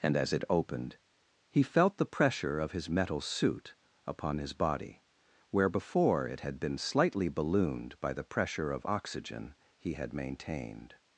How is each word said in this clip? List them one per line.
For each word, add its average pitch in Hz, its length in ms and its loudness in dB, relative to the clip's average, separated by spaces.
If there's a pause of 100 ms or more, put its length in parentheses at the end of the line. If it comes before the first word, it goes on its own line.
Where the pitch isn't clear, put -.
And 76 140 4
as 69 160 2
it 76 160 0
opened, 69 480 0 (520)
he 143 140 4
felt 180 340 4
the 156 80 2
pressure 101 540 0
of 78 120 -2
his 85 180 -6
metal 82 320 0
suit - 540 0 (320)
upon 76 300 -2
his 71 160 -4
body, - 500 -2 (460)
where 95 200 4
before 95 580 2
it 62 120 -8
had 69 200 -6
been 69 180 -2
slightly 113 500 0
ballooned 76 760 0
by 69 120 -2
the 69 100 -6
pressure 85 480 -2
of 67 160 -4
oxygen 58 680 -6 (220)
he 82 180 -6
had 65 180 -6
maintained. 65 840 -6 (220)